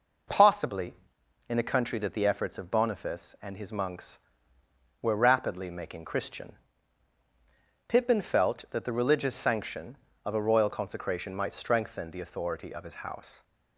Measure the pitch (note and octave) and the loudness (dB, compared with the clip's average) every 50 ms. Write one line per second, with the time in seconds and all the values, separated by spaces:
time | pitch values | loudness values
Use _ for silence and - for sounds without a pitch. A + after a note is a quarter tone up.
0 | _ _ _ _ _ - - - G3+ G#3 - - - B2 G#2+ F#2+ F2+ F2+ - - | _ _ _ _ _ -4 6 8 8 8 8 4 -4 -4 -2 -4 -4 -6 -8 -16
1 | _ _ _ _ _ _ _ _ _ - A#2 A#2+ A#2 - - B2+ A#2+ - - G#2+ | _ _ _ _ _ _ _ _ _ 0 0 0 0 2 2 2 2 0 -2 -2
2 | G#2 F#2+ - G#2+ G2+ G2+ G2 - G#2+ F#2 - - F#2 F2 - A2 A2+ A2+ G2+ - | -2 -2 0 2 2 2 4 2 -2 -4 -4 -8 -6 0 2 2 2 2 -2 -4
3 | - E2+ E2 F2+ - - - _ - G2+ G2 F#2+ G#2+ F#2+ A2 G#2 G2 F#2 F2+ F2 | -4 -6 -6 -6 -8 -14 -14 _ -10 -10 -8 -8 -8 -6 -4 -4 -4 -4 -6 -8
4 | - - - - _ _ _ _ _ _ _ _ _ _ _ _ _ _ _ _ | -10 -12 -14 -14 _ _ _ _ _ _ _ _ _ _ _ _ _ _ _ _
5 | - A2+ G#2+ G#2 A#2 B2 C3 C3 - A2 F2+ F2+ F#2 F2+ F2 F2+ E2 - - E2 | 0 0 2 6 6 6 6 4 2 -6 -6 -4 -8 -8 -6 -8 -8 -8 -10 -12
6 | D#2+ - - C3+ - - - - - - - _ _ _ _ _ _ _ _ _ | -10 -4 -4 -4 -4 -4 -10 -12 -14 -14 -16 _ _ _ _ _ _ _ _ _
7 | _ _ _ _ _ _ _ _ _ _ _ _ _ _ _ _ _ - - B3 | _ _ _ _ _ _ _ _ _ _ _ _ _ _ _ _ _ 2 2 2
8 | A#3+ A#3+ C#4 G#3+ E3+ - - G#2 F#2 G2 A#2+ - - _ - A#2 - B2+ A2+ A#2 | 4 4 2 2 2 2 2 4 4 2 0 -4 -10 _ -6 -4 -4 -2 0 0
9 | B2 C3 D3+ C#3 C#3+ C3+ A#2+ - - B2+ A#2 G#2+ F#2+ - - E2 E2 G2 C#3+ _ | 4 4 4 4 2 -2 -2 0 0 0 0 0 -4 -6 -8 -10 -10 -12 -16 _
10 | _ _ _ _ _ G#2 G#2 G#2+ G#2+ A2 A2 A2+ G#2+ G#2 - - G#2 F#2 - G2+ | _ _ _ _ _ -2 -2 0 2 4 4 6 4 4 0 -4 -6 -6 -6 -6
11 | - G2 F#2 F2 - G2 F#2+ G2 G2 - - - - - A#2+ A#2 G#2+ - - - | -4 -4 -4 -4 -4 -6 -4 -4 -4 -4 -4 -8 0 0 0 0 0 -4 -8 -10
12 | F2 E2 E2+ F2+ F2 - - F#2+ E2+ F2 E2 D#2+ - E2+ - E2+ F2+ E2+ - - | -10 -8 -8 -10 -10 -8 -6 -4 -4 -4 -4 -6 -8 -10 -12 -10 -12 -12 -14 -10
13 | - - - - - - - - _ _ _ _ _ _ _ | -10 -10 -10 -10 -12 -16 -16 -16 _ _ _ _ _ _ _